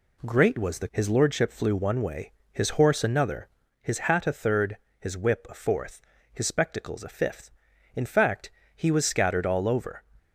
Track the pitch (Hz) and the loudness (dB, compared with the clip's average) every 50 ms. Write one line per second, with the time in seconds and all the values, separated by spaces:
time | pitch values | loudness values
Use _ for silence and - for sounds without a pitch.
0 | _ _ _ _ - 117 113 123 160 226 - 120 101 90 82 - 95 - - - | _ _ _ _ -10 0 4 4 4 4 4 0 -4 -4 -4 -4 -8 -4 -2 -2
1 | 107 101 107 123 147 147 - - 120 - - - 113 107 104 95 95 98 110 127 | 0 2 4 4 4 4 4 0 -2 -2 0 -2 0 0 0 0 0 -2 -2 -2
2 | 110 87 76 78 - - _ _ _ _ _ - - - - - 151 151 147 - | -2 -4 -6 -8 -12 -12 _ _ _ _ _ -4 -4 -2 4 4 4 4 4 2
3 | - 113 120 147 139 98 71 58 - _ _ _ _ _ _ _ _ - 117 - | -2 0 0 0 0 -2 -4 -8 -12 _ _ _ _ _ _ _ _ -6 -6 -4
4 | - - 165 175 - 160 147 - - 110 107 104 104 101 104 - _ _ _ _ | 0 0 0 0 0 -4 -6 -2 0 0 2 2 0 -2 -4 -14 _ _ _ _
5 | - 95 92 92 95 117 113 - - - - - - - 101 71 64 - - - | -8 -8 -8 -2 0 0 0 0 -4 -20 -20 -6 -2 -2 -2 -2 -4 -10 -16 -20
6 | _ _ _ _ _ _ _ - 117 - - - 160 - - - - - - - | _ _ _ _ _ _ _ -6 -6 -2 0 -2 -2 -2 -4 -10 -10 -8 -12 -10
7 | 110 - - - - 60 - - - - - _ _ _ _ _ _ _ _ - | -12 -16 -4 -2 -2 -2 -2 -10 -20 -20 -20 _ _ _ _ _ _ _ _ -6
8 | 123 - - 214 214 139 98 _ - - _ _ _ _ _ - - 165 156 156 | -6 0 2 2 2 2 -2 _ -12 -20 _ _ _ _ _ -2 0 2 2 2
9 | 147 - - - 101 90 95 90 90 92 92 92 95 110 123 123 - - - - | 0 0 0 2 2 2 2 0 0 0 0 0 2 0 0 -2 -4 -6 -14 -14
10 | _ _ - - _ _ | _ _ -20 -20 _ _